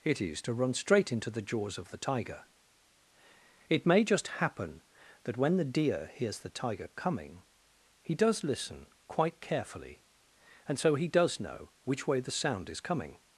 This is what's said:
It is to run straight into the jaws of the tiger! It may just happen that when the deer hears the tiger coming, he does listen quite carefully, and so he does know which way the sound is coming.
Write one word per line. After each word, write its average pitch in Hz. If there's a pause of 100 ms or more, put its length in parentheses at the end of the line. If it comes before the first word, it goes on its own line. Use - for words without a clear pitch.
It 151
is 82
to 120
run 127
straight 196
into 117
the 110
jaws 104
of -
the 107
tiger! - (1200)
It 156
may 185
just 202 (120)
happen 95 (440)
that 123
when 147
the 170
deer 123
hears 107
the -
tiger 104
coming, 90 (580)
he 165
does 214
listen 110 (200)
quite 165
carefully, - (640)
and 139
so 156
he 160
does 175
know 76 (120)
which 131
way 135
the 127
sound 98
is 85
coming. 85 (180)